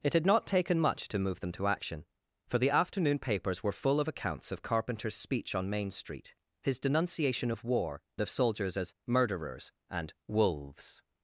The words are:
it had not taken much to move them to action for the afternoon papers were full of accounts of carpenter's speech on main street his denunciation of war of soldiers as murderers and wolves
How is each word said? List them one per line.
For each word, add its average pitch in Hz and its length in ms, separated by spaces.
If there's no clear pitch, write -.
it 143 100
had 160 120
not 202 220
taken 180 320
much 151 300
to 101 100
move 95 200
them 92 140
to 98 140
action 82 380
for 123 100
the 123 120
afternoon 151 500
papers 95 440
were 104 80
full 139 280
of 143 80
accounts - 440
of 92 100
carpenter's 113 540
speech - 400
on 92 140
main 101 220
street - 420
his 131 160
denunciation 139 720
of 113 140
war 95 380
of 104 80
soldiers 107 480
as 92 180
murderers 95 640
and 82 240
wolves 82 760